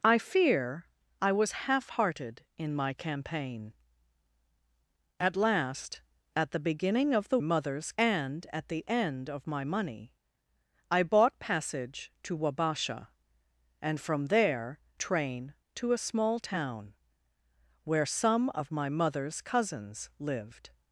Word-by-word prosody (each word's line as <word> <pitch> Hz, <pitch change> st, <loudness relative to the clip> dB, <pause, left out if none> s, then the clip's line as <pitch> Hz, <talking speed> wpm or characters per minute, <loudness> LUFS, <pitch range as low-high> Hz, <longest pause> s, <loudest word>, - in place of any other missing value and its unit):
I 225 Hz, +2 st, +9 dB
fear 170 Hz, -, +3 dB, 0.3 s
I 195 Hz, 0 st, +5 dB
was 215 Hz, +5 st, +1 dB
half 270 Hz, 0 st, +3 dB
hearted 155 Hz, -, -2 dB
in 155 Hz, -2 st, -4 dB
my 135 Hz, -2 st, 0 dB
campaign. 140 Hz, -7 st, -6 dB, 1.5 s
At 185 Hz, +1 st, +2 dB
last, 190 Hz, -11 st, +1 dB, 0.3 s
at 160 Hz, -2 st, +2 dB
the 170 Hz, -, -2 dB
beginning 190 Hz, -, +2 dB
of 210 Hz, -2 st, +2 dB
the 260 Hz, -, +5 dB
mother's 155 Hz, -2 st, -1 dB
and 175 Hz, -9 st, +2 dB
at 155 Hz, +2 st, -6 dB
the 160 Hz, -1 st, -4 dB
end 165 Hz, -, -1 dB
of 145 Hz, -2 st, -8 dB
my 145 Hz, -3 st, -3 dB
money, 140 Hz, -, -4 dB, 0.8 s
I 180 Hz, +1 st, +5 dB
bought 215 Hz, -, +6 dB
passage 140 Hz, -5 st, -3 dB
to 180 Hz, -, -5 dB
Wabasha 155 Hz, 0 st, -1 dB, 0.7 s
and 155 Hz, -1 st, -1 dB
from 150 Hz, -2 st, -1 dB
there 145 Hz, -, +3 dB, 0.2 s
train 140 Hz, -7 st, -2 dB, 0.2 s
to 240 Hz, 0 st, +1 dB
a 240 Hz, -, +1 dB
small 225 Hz, +1 st, +1 dB
town 125 Hz, -, -5 dB, 0.9 s
where 155 Hz, -2 st, +2 dB
some 230 Hz, -, +3 dB
of 150 Hz, -, -6 dB
my 145 Hz, -2 st, -2 dB
mother's 150 Hz, -1 st, -1 dB
cousins 155 Hz, -, -2 dB
lived. 120 Hz, -, -7 dB
155 Hz, 125 wpm, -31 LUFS, 140-205 Hz, 1.5 s, I